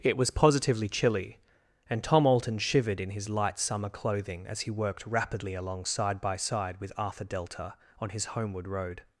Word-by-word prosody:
It - - +4
was 125 -1 +4
positively 135 -8 +5
chilly, 105 -3 +1 0.5
and 115 -2 -2
Tom 155 +1 +7
Alton 125 -3 +4
shivered 110 -2 +2
in 95 0 -4
his 100 +1 -6
light 105 -2 0
summer 105 -1 0
clothing 100 -4 -4
as 110 0 -4
he 115 - -4
worked 105 -3 -3
rapidly 115 -3 -2
along 95 0 -6
side 100 -1 0
by 95 -1 -2
side 95 -2 -2
with 100 -1 -9
Arthur 105 0 -4
Delta 95 -3 -7 0.2
on - - -4
his 110 -2 -2
homeward 100 -5 -5
road. 95 -2 -6
105 Hz, 185 wpm, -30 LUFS, 95-115 Hz, 0.5 s, Tom